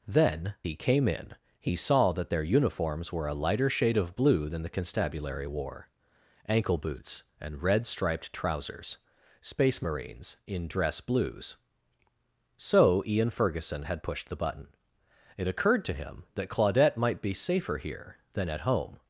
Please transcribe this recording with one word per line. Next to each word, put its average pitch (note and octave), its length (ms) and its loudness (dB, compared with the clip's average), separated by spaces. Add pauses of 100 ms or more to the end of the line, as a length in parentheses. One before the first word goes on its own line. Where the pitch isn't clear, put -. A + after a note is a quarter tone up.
Then, G2+ 540 2
he D#2 140 -4
came C3 320 4
in, A#1+ 280 -4 (240)
he F2+ 160 -2
saw A#2 380 4
that F2 160 -4
their D#2+ 140 0
uniforms E2+ 680 0
were D#2+ 160 -2
a D2 60 -2
lighter F#2+ 360 0
shade A#2 280 2
of F2+ 180 0
blue G#2 320 4
than D#2+ 140 -4
the E2 80 -4
constabulary D2 800 -2
wore. C#2+ 420 -8 (580)
Ankle A2 300 2
boots - 460 -8 (160)
and D2+ 240 -8
red G#2+ 220 4
striped - 460 -2
trousers; - 680 -6 (440)
Space - 400 0
Marines B1 640 -6
in F2 220 -4
dress D#2+ 320 0
blues. D#2+ 580 -2 (1000)
So G#2+ 500 6
Ian A2 260 2
Ferguson D#2 520 -2
had E2 200 -6
pushed - 260 -6
the E2 60 -4
button. D2+ 320 -4 (680)
It F#2 100 0
occurred G3+ 380 2
to F2 80 -2
him C#2 300 -8 (120)
that G2 140 -4
Claudette A#2+ 460 4
might A2+ 240 0
be G2 140 -2
safer - 440 -2
here - 400 -10 (160)
than F#2 140 -2
at D2+ 140 -4
home. G#2+ 380 -2 (100)